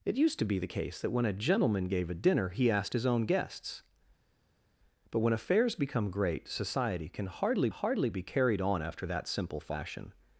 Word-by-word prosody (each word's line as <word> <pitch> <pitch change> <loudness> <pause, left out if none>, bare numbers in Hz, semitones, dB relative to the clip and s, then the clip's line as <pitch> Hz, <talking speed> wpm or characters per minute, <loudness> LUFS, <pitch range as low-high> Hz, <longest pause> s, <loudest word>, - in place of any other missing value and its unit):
It - - -1
used 315 +2 +3
to - - +2
be 100 -2 0
the 95 0 -3
case 90 - -5
that - - -1
when 120 0 +1
a 105 - +1
gentleman 105 - +2
gave 90 -3 -1
a 90 - -4
dinner 95 - +3
he 120 +6 +3
asked 100 -1 0
his 120 0 0
own 120 -3 +3
guests; - - -2 1.3
but 115 - +1
when 115 0 +4
affairs 200 - +2
become 125 - -1
great, 90 -5 -2
society 85 -5 -2
can 100 - -6
hardly 90 - +1
hardly - - 0
be 95 - -5
carried 115 -1 +2
on 95 -3 +1
after 80 - -6
that - - -4
simple - - -3
fashion. - - -8
105 Hz, 195 wpm, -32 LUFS, 95-125 Hz, 1.3 s, when